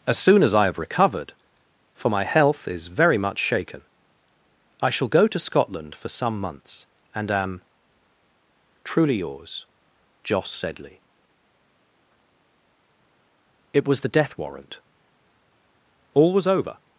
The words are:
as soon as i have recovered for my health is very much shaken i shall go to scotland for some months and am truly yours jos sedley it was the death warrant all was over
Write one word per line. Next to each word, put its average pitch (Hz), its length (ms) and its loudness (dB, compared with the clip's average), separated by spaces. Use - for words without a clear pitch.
as 120 100 0
soon 202 240 6
as 107 140 4
i 104 100 6
have 87 140 -2
recovered 92 540 -2
for - 160 -4
my 101 140 0
health 143 440 2
is 85 200 -8
very 139 300 2
much 98 200 -2
shaken - 440 -4
i 131 80 2
shall 123 180 -2
go 170 200 4
to 214 100 -6
scotland 85 560 -2
for - 160 -10
some 113 300 -4
months 82 480 -10
and 104 160 -6
am 95 320 -2
truly 151 340 0
yours 76 500 -10
jos 95 260 -2
sedley - 520 -10
it 147 140 2
was 135 140 0
the - 80 -4
death 151 280 0
warrant 69 420 -12
all 160 180 6
was 185 160 0
over 185 300 -2